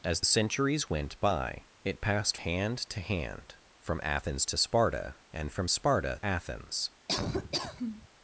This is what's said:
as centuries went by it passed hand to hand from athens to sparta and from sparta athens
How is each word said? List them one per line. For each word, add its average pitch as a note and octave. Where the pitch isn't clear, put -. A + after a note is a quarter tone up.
as F2
centuries C#3
went D2
by D#2+
it -
passed G#2
hand G2
to -
hand D#2+
from D#2+
athens D2
to -
sparta D#2
and D2+
from F#2
sparta E2+
athens -